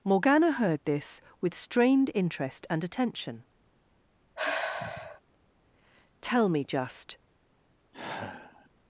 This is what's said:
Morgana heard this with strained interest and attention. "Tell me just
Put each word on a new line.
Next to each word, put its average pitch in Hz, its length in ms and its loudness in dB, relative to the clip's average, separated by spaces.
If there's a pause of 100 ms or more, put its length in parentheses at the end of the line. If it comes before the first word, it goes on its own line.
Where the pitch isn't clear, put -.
Morgana 277 500 4
heard 185 320 0
this - 360 -4 (200)
with 175 120 0
strained 262 600 4
interest 165 560 -2
and 160 120 0
attention. 175 640 -4 (2750)
"Tell 226 280 2
me 151 140 2
just - 560 -6 (1700)